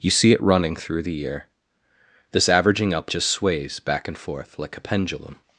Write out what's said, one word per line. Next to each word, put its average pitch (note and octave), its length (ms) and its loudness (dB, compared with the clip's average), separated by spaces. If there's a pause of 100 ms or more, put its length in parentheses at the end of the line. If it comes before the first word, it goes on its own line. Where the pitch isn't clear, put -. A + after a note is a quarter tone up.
You F#2 80 0
see A2+ 220 6
it - 100 6
running F2+ 340 2
through - 280 -6
the E2+ 100 -4
year C#2+ 320 -6 (840)
this G2 180 2
averaging G2 440 4
up D#2+ 180 -4
just - 180 -4
sways D#2 520 -2
back - 280 -4
and D#2+ 80 -10
forth - 420 -12
like D2 200 -10
a - 20 -16
pendulum. E2+ 560 -4 (240)